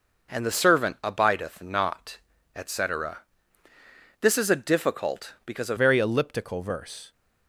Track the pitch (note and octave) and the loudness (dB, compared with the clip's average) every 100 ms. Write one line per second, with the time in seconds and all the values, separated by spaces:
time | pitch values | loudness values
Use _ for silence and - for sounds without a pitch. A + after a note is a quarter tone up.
0 | _ _ _ B2 A#2 - F3+ D#3+ A2+ - | _ _ _ -4 -4 2 4 4 2 -4
1 | G#2+ G2 G#2+ F#2+ D#2+ - F2+ G2 F#2+ - | -8 2 2 2 -6 -12 -4 -2 -2 -4
2 | - - _ _ _ - F#2 - F#2+ D#2+ | -14 -20 _ _ _ -14 -10 -4 -4 -4
3 | D#2 - _ _ _ _ _ _ - - | -6 -10 _ _ _ _ _ _ -20 -20
4 | _ _ G#3+ B3 G3+ D#3+ C3+ E3 C#3 - | _ _ 2 2 2 0 2 2 2 -2
5 | E2+ C2+ - - - A#2 A2+ A2 C3 C3 | -6 -6 -10 -16 -12 -8 -6 2 4 4
6 | A2 A#2+ - - - F2+ F#2 F2 - - | 2 0 -2 -6 -6 -8 -4 -6 -8 -18
7 | - _ _ _ | -18 _ _ _